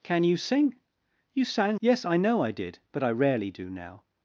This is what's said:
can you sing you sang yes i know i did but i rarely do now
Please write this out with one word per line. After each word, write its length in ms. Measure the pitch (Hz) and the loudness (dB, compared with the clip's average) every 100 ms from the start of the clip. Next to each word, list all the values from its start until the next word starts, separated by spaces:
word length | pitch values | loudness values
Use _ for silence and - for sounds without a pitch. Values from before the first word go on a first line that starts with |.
can 200 | - 170 | 0 2
you 120 | 175 | 2
sing 380 | 175 - 269 294 - _ _ _ _ _ | 2 0 2 2 0 _ _ _ _ _
you 100 | 269 | -4
sang 340 | 247 - 202 214 | -2 0 0 2
yes 240 | 226 240 | 2 0
i 120 | 175 170 | 2 0
know 260 | 202 233 | 2 0
i 80 | 117 | -2
did 300 | 107 87 - _ | -2 -8 -10 _
but 140 | 143 | -2
i 80 | 127 | -2
rarely 400 | 113 139 123 101 | 2 2 2 -4
do 180 | 92 92 | -8 -10
now 320 | 92 87 92 _ _ | -10 -12 -18 _ _